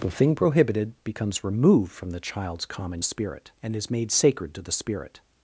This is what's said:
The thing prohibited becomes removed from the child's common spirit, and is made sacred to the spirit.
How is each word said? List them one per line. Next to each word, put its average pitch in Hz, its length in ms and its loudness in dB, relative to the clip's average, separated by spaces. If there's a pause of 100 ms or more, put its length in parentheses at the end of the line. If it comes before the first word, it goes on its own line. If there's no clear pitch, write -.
The 98 80 0
thing 143 240 4
prohibited 120 680 2
becomes 107 400 -4
removed 110 480 4
from - 180 -10
the 87 100 -6
child's 87 460 -8
common 87 380 -8
spirit, - 480 -6 (100)
and 110 140 -6
is 107 120 -6
made 117 220 -2
sacred 135 460 2
to 92 80 -10
the - 80 -8
spirit. 90 480 -6 (240)